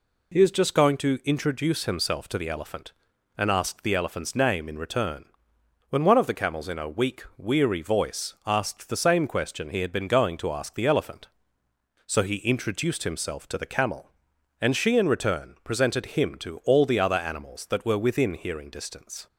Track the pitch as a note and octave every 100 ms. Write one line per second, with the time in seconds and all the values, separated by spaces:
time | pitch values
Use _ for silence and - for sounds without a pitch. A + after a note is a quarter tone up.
0 | _ _ _ F3 F#3+ F#3+ F3+ - C#3+ C#3
1 | C#3 C3 - C#3+ D3+ C3 D#3 D3+ - E2+
2 | - D#2 - G2 D#2+ D#2 C#2+ D#2+ - _
3 | _ _ _ - G#2 F#2+ F2 - G#2+ F#2
4 | F2 F2+ D#2 A#2+ C3+ F2+ D#2 D2+ E2 B2
5 | G2+ D2+ - _ _ _ _ _ _ C#3
6 | D#3+ A#3+ F#3+ G#2 F#2+ D#2+ D#2 E2 D#2 E2
7 | C3 - - - G2+ D3 C3+ F2+ D#2+ G#2+
8 | D2+ - - - - G#2 G#2 - - A2+
9 | E3+ F3 D3 F#2+ D#2 - D#2 F#2+ F2+ F#2+
10 | F#2+ B2 G#2 E2+ F2 D2 - - B2 C#3
11 | - D#2 - _ _ _ _ _ _ _
12 | - - G2+ G2+ G#2+ B2 - G2 - -
13 | F#2+ D#2+ - C#2+ - - - - B2+ F2
14 | - _ _ _ _ _ A#2 C3+ A3+ A#3+
15 | F#3 A#2 A2 E2 C2 - - A2+ C3 B2+
16 | - - G#2+ - F2+ D#2+ - C#3 C3 A2+
17 | F#2 F#2 E2+ D#2 C#2+ - - G#2+ A2+ G#2
18 | A#2+ B2 A#2+ E2 F2+ D#2+ C#2+ D2 - -
19 | - - -